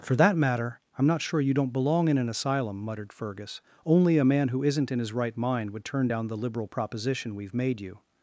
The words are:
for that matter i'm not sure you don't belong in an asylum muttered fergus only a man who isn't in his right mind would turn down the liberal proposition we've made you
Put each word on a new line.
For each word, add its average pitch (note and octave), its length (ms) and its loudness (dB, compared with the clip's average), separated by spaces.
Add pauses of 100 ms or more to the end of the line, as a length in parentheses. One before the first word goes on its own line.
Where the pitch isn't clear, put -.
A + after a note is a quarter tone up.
for C3 120 0
that F3+ 200 6
matter B2 440 0 (180)
i'm C3+ 80 2
not D#3+ 160 4
sure - 180 -2
you C3+ 140 2
don't C3+ 180 0
belong D3 360 2
in D3 100 4
an B2 100 0
asylum A#2 500 -4
muttered G#2 360 -8
fergus G#2 480 -10 (240)
only E3+ 320 6
a C#3 80 4
man C#3 220 4
who C3 160 -2
isn't C#3+ 280 0
in B2+ 60 -2
his A2+ 160 -4
right A#2 240 -2
mind A#2+ 320 -2
would G#2 160 -10
turn C3 240 0
down A2+ 220 -2
the A2 80 -6
liberal A2+ 320 -4
proposition A2+ 680 -6
we've G2+ 180 -10
made B2 280 -2
you F#2+ 180 -12 (240)